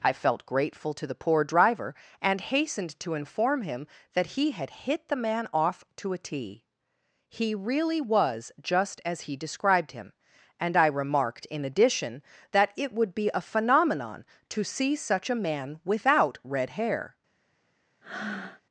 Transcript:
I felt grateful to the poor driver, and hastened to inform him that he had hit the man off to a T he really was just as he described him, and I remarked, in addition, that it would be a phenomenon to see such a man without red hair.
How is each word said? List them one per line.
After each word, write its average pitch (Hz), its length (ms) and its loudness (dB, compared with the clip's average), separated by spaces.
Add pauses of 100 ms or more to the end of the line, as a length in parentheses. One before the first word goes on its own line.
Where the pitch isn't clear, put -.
I 131 100 2
felt 123 320 0
grateful 143 500 -2
to 156 120 -6
the 131 80 -6
poor 160 280 2
driver, 156 500 4 (280)
and 190 200 0
hastened 254 580 -4
to 165 140 -4
inform 220 480 -2
him 147 260 -6 (260)
that 180 140 0
he 294 240 0
had 170 200 -6
hit - 360 -6
the 247 80 -2
man 226 380 -2
off 156 300 0 (140)
to 190 160 -4
a - 40 -4
T 117 480 -8 (640)
he 220 220 -2
really 294 480 -2
was 170 580 0
just 180 460 0
as 170 220 -4
he 143 100 -6
described 175 540 0
him, 101 220 -14 (460)
and 170 160 -2
I 165 120 8
remarked, 139 580 0
in 147 180 -6
addition, 139 600 2 (300)
that 202 220 4
it 269 160 -4
would 214 220 0
be 208 220 0
a 185 60 0
phenomenon 220 840 2 (240)
to 214 140 -2
see 269 320 -2
such - 340 -2
a 247 60 0
man 156 500 -4
without 214 580 2
red 131 280 -2
hair. 202 460 -4 (1500)